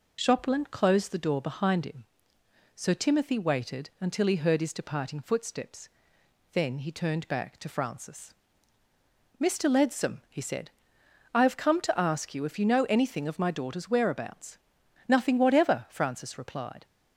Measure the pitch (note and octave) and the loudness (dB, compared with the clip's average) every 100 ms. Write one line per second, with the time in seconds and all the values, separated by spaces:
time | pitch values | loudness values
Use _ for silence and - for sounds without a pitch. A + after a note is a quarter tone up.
0 | _ - - B3+ - C4+ C#4+ - F#3+ G3 | _ -4 2 2 2 -2 -2 2 4 4
1 | - F#3 D#3 C#3 D3 - F#3+ F#3 - C3 | 0 -4 -2 -2 -4 -2 0 0 -2 -12
2 | - _ _ _ _ _ _ - - F3 | -20 _ _ _ _ _ _ -6 -2 0
3 | - D4 C#4+ A#3+ E3 C3+ A#2+ C3 D3+ _ | 2 2 2 0 0 0 -2 -10 -12 _
4 | F3+ - G3+ G3 D#3+ D#3+ D#3+ - - D3+ | -6 0 2 2 2 2 0 -6 -6 -6
5 | C3 D3+ - A3+ - - - - - _ | -6 -8 -2 -2 -2 -10 -12 -16 -20 _
6 | _ _ _ _ _ F3+ C#3+ C3+ C#3+ - | _ _ _ _ _ -2 -2 -4 -8 -4
7 | E3+ D#3 - C3 - _ D#3+ - B2+ - | -2 -2 -2 -6 -6 _ -8 -6 -6 -8
8 | - - - _ _ _ _ _ _ _ | -16 -18 -20 _ _ _ _ _ _ _
9 | _ _ _ _ E4+ - D#4 C4 C#4+ - | _ _ _ _ 0 2 4 4 4 0
10 | C#3 A2+ _ - - C3 - _ _ _ | -4 -4 _ -10 -6 -8 -8 _ _ _
11 | _ _ _ A#3 B3+ - D4+ E4 - - | _ _ _ 4 4 4 0 0 0 0
12 | F3 D#3 - C#3 D3 - G#3 B3 C4 G#3+ | 0 -2 -6 -6 -6 0 2 2 4 2
13 | C4 - D3 D#3+ F3+ D#3 C3 F3 F3 A#3+ | 2 -2 -6 -2 -2 -2 -6 -8 -2 0
14 | A3 C3 A#2 - - - _ _ _ _ | 2 -2 -8 -12 -20 -20 _ _ _ _
15 | - B3+ B3+ B3+ B3+ C#4 E4+ C3 - - | 2 2 4 4 6 6 4 0 -2 -4
16 | C#3+ B2 C3+ - B2+ C#3+ A#2+ - - _ | -4 -4 -12 -12 -10 -10 -10 -12 -20 _
17 | _ | _